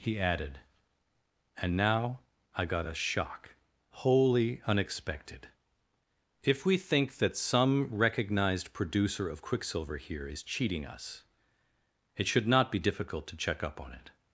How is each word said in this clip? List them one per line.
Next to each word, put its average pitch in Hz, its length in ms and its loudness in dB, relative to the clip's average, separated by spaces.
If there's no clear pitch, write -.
He 107 160 -2
added 78 400 -2
and 90 200 0
now 113 440 2
I 90 100 0
got 85 220 -2
a 82 80 -8
shock - 560 -4
wholly 127 760 4
unexpected: - 840 -2
"If 135 240 0
we 190 120 6
think 143 400 0
that 101 200 0
some 135 540 4
recognized 101 840 2
producer 101 560 0
of 76 140 -10
quicksilver 76 540 -4
here 71 300 -8
is 73 160 -10
cheating 87 440 -4
us, - 380 -14
it 101 100 0
should 110 220 2
not 127 240 4
be 101 80 0
difficult 82 480 -4
to - 80 -14
check 80 260 -4
up 73 160 -6
on 73 140 -12
it. - 180 -18